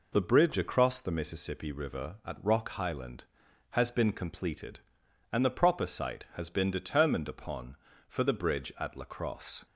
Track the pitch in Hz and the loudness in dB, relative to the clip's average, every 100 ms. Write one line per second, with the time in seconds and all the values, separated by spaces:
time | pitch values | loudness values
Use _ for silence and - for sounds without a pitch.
0 | _ 104 98 127 165 98 85 - 127 - | _ 0 6 6 6 2 0 4 4 4
1 | - 80 73 - - 73 78 69 71 65 | -2 -2 -2 -2 -4 -4 -6 -4 -6 -4
2 | 71 101 - - 104 110 110 - 90 73 | -8 -8 -10 -4 2 2 0 -4 -4 -4
3 | 64 62 - _ _ _ _ - 117 - | -8 -12 -16 _ _ _ _ 0 0 2
4 | 110 - 87 - 90 76 62 - _ _ | 2 0 -6 -4 -6 -4 -10 -14 _ _
5 | _ _ _ 113 131 127 180 175 104 - | _ _ _ 0 0 4 4 4 -2 0
6 | 65 57 - - 82 98 95 90 - 147 | -2 -6 -10 -8 -4 0 0 0 0 2
7 | 160 101 73 - - 69 62 67 _ - | 4 2 -2 -8 -8 -8 -8 -16 _ -20
8 | _ - 127 107 85 71 67 - 71 67 | _ 0 0 2 0 0 -4 -6 -8 -6
9 | 65 - 80 - - - - | -12 -6 -6 -6 -8 -8 -10